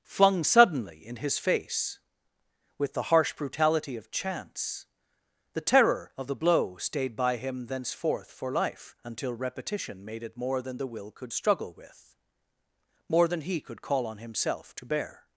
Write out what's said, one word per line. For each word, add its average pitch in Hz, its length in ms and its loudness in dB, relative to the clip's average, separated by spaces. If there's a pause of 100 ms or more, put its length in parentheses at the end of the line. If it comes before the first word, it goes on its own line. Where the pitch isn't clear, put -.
Flung 196 400 4
suddenly 131 640 4
in 117 120 -8
his 139 200 -2
face, - 600 -2 (760)
with 143 160 -2
the 123 200 2
harsh 160 200 6
brutality 156 640 0
of 110 160 -10
chance, - 720 -6 (680)
the 160 80 -2
terror 156 560 4
of 131 100 -4
the 131 100 -2
blow 123 420 2
stayed 131 380 -4
by 123 200 0
him 127 300 -6
thenceforth 127 680 -4
for 131 200 -6
life, - 520 -4
until 120 300 -6
repetition 120 680 -6
made 110 200 -8
it 113 140 -12
more 131 240 -2
than 127 160 -8
the 135 100 -4
will 104 240 -8
could 120 220 -12
struggle 110 420 -2
with; - 420 -20 (920)
more 170 200 4
than 165 140 -4
he 160 180 -4
could 117 220 -12
call 135 240 0
on 110 120 -8
himself 110 580 -4
to 131 100 -14
bear. 139 400 -4 (100)